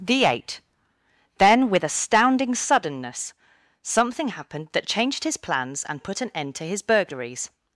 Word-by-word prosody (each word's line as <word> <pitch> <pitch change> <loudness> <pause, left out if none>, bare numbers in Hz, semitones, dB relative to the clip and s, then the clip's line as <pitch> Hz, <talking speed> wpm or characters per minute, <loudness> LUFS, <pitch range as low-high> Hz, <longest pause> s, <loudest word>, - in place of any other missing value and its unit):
The 245 +4 +4
eight - - -1 0.8
Then 225 +6 +7
with 180 -4 +2
astounding 250 - +3
suddenness 140 - -1 0.5
something 245 +6 0
happened 155 -4 -11
that - - -2
changed 240 +6 0
his 320 -1 -2
plans 130 +2 -4
and 150 -3 -9
put 195 +5 -7
an 250 -4 -5
end 145 -5 -7
to - - -8
his 195 +5 -5
burglaries. 145 - -1
200 Hz, 145 wpm, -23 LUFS, 150-245 Hz, 0.8 s, Then